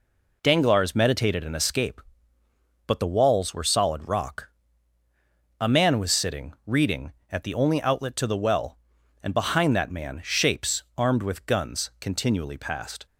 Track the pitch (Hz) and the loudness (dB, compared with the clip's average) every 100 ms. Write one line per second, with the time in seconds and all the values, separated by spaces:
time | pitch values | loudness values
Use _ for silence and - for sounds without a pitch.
0 | _ _ _ _ 143 160 127 101 92 110 | _ _ _ _ 2 4 6 4 4 2
1 | 117 131 107 87 78 80 - - 110 - | 2 4 0 0 -4 -4 -2 -2 -4 -8
2 | - _ _ _ _ _ _ _ - 110 | -20 _ _ _ _ _ _ _ -4 -2
3 | 90 95 135 104 90 87 87 113 98 78 | 0 4 4 4 0 -4 -2 2 0 -2
4 | 78 101 64 - - _ _ _ _ _ | -4 -4 -4 -12 -18 _ _ _ _ _
5 | _ _ _ _ _ _ 110 139 180 120 | _ _ _ _ _ _ 2 4 4 2
6 | 90 - 90 76 65 - - 135 139 71 | 0 -2 -2 -6 -12 -14 -4 2 2 0
7 | 73 - _ 95 104 92 143 156 127 135 | -6 -16 _ -6 -4 0 0 2 0 -2
8 | 131 - 120 101 107 92 60 - _ _ | -4 -4 -2 0 2 0 -2 -12 _ _
9 | _ _ 101 98 - 160 170 107 69 87 | _ _ -2 -2 0 2 4 2 0 -6
10 | 71 69 - - 147 82 - - _ - | -8 -10 -4 0 0 0 -4 -6 _ -2
11 | 120 127 98 92 - 110 69 60 - _ | 2 2 0 -6 -2 -2 -2 -8 -10 _
12 | 104 92 123 101 73 73 - 73 58 - | -6 -2 0 0 -2 -10 -8 -8 -8 -16
13 | - | -18